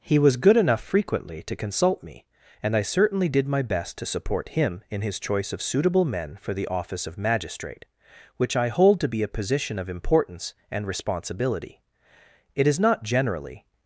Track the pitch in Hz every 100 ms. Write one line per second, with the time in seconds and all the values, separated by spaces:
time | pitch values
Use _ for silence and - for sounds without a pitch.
0 | - 147 143 123 180 226 165 113 - 202
1 | - - - 80 - - 104 - 180 -
2 | 80 62 _ _ _ _ 107 110 104 -
3 | 214 190 180 135 135 139 120 90 - -
4 | - 87 - 95 - - 127 87 _ 101
5 | 104 95 - 101 98 92 - 131 175 185
6 | 170 92 78 87 - 95 95 95 104 92
7 | - 82 104 113 92 - 78 - - _
8 | _ - - _ 123 131 120 113 190 202
9 | 131 113 104 113 98 139 - 107 92 87
10 | - 160 - 87 - - _ 101 101 92
11 | - 90 - 95 127 95 - - _ _
12 | _ _ _ _ _ - 143 147 220 220
13 | 107 123 131 82 69 67 _ _